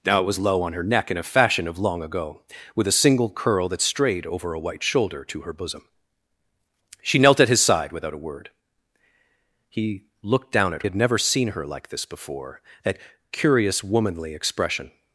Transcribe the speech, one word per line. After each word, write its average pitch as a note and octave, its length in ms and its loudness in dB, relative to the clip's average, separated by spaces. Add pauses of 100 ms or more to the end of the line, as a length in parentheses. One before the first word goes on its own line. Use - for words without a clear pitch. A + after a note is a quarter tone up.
Now G2 140 4
it F#2 60 2
was F#2+ 140 -2
low F#2+ 240 2
on E2+ 100 -4
her F2 100 -6
neck G#2 280 0
in F2+ 60 -2
a E2+ 60 -6
fashion A2 440 2
of E2+ 100 -8
long F#2 240 -2
ago, D#2 400 -8 (340)
with G#2+ 120 2
a G2 60 2
single B2 360 4
curl F#2 400 0
that F2+ 120 -4
strayed G2 440 -2
over F2 280 -6
a D#2+ 60 -6
white F2 220 -6
shoulder F#2 440 -2
to - 160 -12
her E2+ 120 -10
bosom. D#2+ 300 -10 (1160)
She - 180 0
knelt C#3 200 8
at B2+ 100 8
his A#2+ 120 4
side D#2 300 2
without D#2+ 220 -8
a D2+ 100 -14
word. D2 260 -12 (1200)
He G#2+ 340 -4 (200)
looked A#2 280 0
down F#2+ 220 4
at D2+ 100 -8
had F#2+ 120 -4
never A#2 220 2
seen B2 320 0
her D#2+ 160 -8
like C#2+ 240 -10
this - 160 -8
before, C2+ 560 -12 (220)
that G2 140 -2 (340)
curious A#2 520 2
womanly F#2+ 500 -2
expression. D2+ 580 -6 (240)